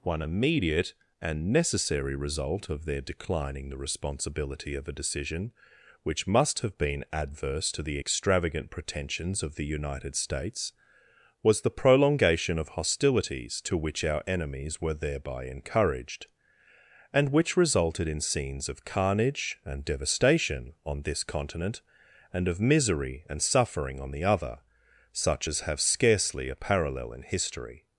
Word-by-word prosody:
One 80 -3 -2
immediate 90 - +1 0.3
and 80 +6 -2
necessary 75 - +2
result 70 +2 -4
of 75 +1 -6
their 70 -3 -3
declining 70 0 -5
the 65 - -10
responsibility 70 +1 -5
of 70 -1 -7
a - - -6
decision, 80 - -3 0.5
which - - -2
must - - +4
have - - -5
been 70 -1 -2
adverse 75 -2 -2
to 80 - -5
the 75 -2 -4
extravagant 85 +4 +1
pretensions 80 +7 -4
of 80 -1 -6
the 75 - -5
United 75 -3 -6
States, - - -2 0.7
was 110 -2 +6
the - - +1
prolongation 130 - +6
of 80 - -4
hostilities 70 - +1
to - - -1
which 80 -2 -2
our 75 -1 0
enemies 75 -5 -4
were 80 -2 -1
thereby 70 -4 -6
encouraged, 65 -1 -1 0.9
and 140 0 +4
which 165 +4 +4
resulted 85 - +4
in 75 -1 -4
scenes 70 -1 -2
of - - -10
carnage 105 +8 +1
and 70 0 -8
devastation 65 -2 +2
on 70 0 -5
this - - -2
continent 85 +9 -5 0.5
and 90 +1 -1
of 90 +3 -1
misery 100 - +3
and - - -7
suffering 65 -2 +2
on 70 0 -9
the 70 - -6
other - - +1 0.5
such - - +1
as - - 0
have - - -4
scarcely 85 - +4
a 65 - -7
parallel 65 -2 -1
in - - -14
history. - - -4
75 Hz, 140 wpm, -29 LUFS, 70-90 Hz, 0.9 s, was